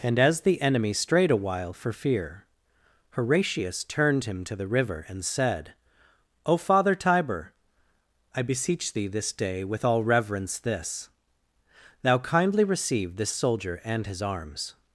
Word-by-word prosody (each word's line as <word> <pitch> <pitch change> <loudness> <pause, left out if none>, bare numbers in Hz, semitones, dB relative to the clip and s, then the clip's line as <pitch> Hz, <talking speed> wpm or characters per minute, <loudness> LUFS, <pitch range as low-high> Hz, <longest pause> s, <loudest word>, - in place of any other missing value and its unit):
And 120 -1 +1
as 150 +6 +6
the 180 -1 +3
enemy 125 -7 +2
strayed 175 - +4
a - - +6
while 90 -4 -4
for 115 +4 -6
fear, 100 - -3 0.7
Horatius 125 - 0
turned 140 +5 +2
him 95 -4 -7
to 110 - -7
the 100 -2 -6
river 100 -9 -1
and 95 -1 -9
said, - - -1 0.7
"O 165 +2 +4
Father 195 +3 +4
Tiber, 175 - +1 0.8
I 130 - -1
beseech 135 +7 -1
thee 105 -2 -3
this 105 +1 -3
day 95 0 -4
with 110 +5 -5
all 115 -2 +3
reverence 105 -5 +1
this - - -5 0.9
thou 125 -1 +5
kindly 185 +10 +3
receive 125 - -1
this 110 0 -1
soldier 105 - -1
and 110 -1 -3
his 100 0 -8
arms." 90 -7 -6
115 Hz, 150 wpm, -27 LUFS, 95-145 Hz, 0.9 s, as